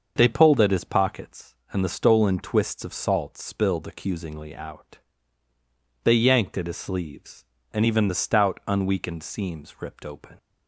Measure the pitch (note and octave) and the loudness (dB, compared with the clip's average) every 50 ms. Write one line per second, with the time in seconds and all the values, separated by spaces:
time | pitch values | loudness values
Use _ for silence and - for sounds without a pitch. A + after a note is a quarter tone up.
0 | _ _ _ - A#2+ A#2 - - D#3+ D#3+ D3 A2+ G#2+ F#2+ F#2+ F2 - _ - G#2 | _ _ _ 2 2 2 6 6 6 6 8 6 4 4 2 0 -2 _ 0 0
1 | G2 F2+ - - - _ - - - - _ _ _ _ - G2 F#2 F2+ - - | 0 0 -4 -10 -16 _ -18 -20 -20 -20 _ _ _ _ -2 -2 -2 -2 -4 0
2 | - A#2+ A2+ A2 G#2+ G2 F#2 F2+ - - - A2 G2 - - - - F2 - - | 2 4 4 4 4 2 0 -2 -4 0 0 0 0 0 -8 -10 -12 -12 -10 -6
3 | - - G2 F2 D2 D2 _ - - - - - G#2+ G2 F2+ D#2+ D2+ E2+ - - | -2 -2 -2 -2 -2 -8 _ -16 -16 -16 -4 -2 0 0 0 -2 -6 -10 -14 -8
4 | - G2 F#2 D#2+ E2+ D#2 D2+ D#2 D2+ D#2 C#2 A#1 D#2 D#2 D2+ - _ _ - _ | -6 -4 -4 -4 -6 -10 -10 -10 -12 -12 -12 -12 -12 -12 -12 -16 _ _ -20 _
5 | _ _ _ _ _ _ _ _ _ _ _ _ _ _ _ _ _ _ _ _ | _ _ _ _ _ _ _ _ _ _ _ _ _ _ _ _ _ _ _ _
6 | _ A#2 A#2+ A#2 A2+ B2+ C3 B2 G2+ - - G2 E2+ E2+ E2 - - - F#2+ F#2 | _ 4 4 4 4 4 4 2 0 -2 -4 -6 -4 -4 -8 -8 -8 -6 -4 -4
7 | E2+ D2+ C#2+ - _ - - - _ _ _ _ _ _ - A2 A2+ A#2 A2 A2 | -4 -6 -10 -16 _ -20 -20 -20 _ _ _ _ _ _ -2 0 0 2 2 2
8 | G#2+ G2+ F#2 - - - - G#2+ G#2 G2 F2+ - _ - G2+ G2 F#2+ F#2+ G2 F2+ | 2 2 0 -2 -2 0 2 2 2 2 0 -4 _ -2 0 0 2 0 0 -2
9 | - F2 E2 E2 - - - - G2+ F2+ E2+ D#2 C#2+ - - _ - - _ _ | -2 -6 -8 -8 -10 -10 -8 -6 -6 -6 -6 -8 -12 -16 -12 _ -10 -10 _ _
10 | - - D2 C#2+ - - - - _ _ _ _ _ | -12 -12 -12 -12 -16 -20 -20 -20 _ _ _ _ _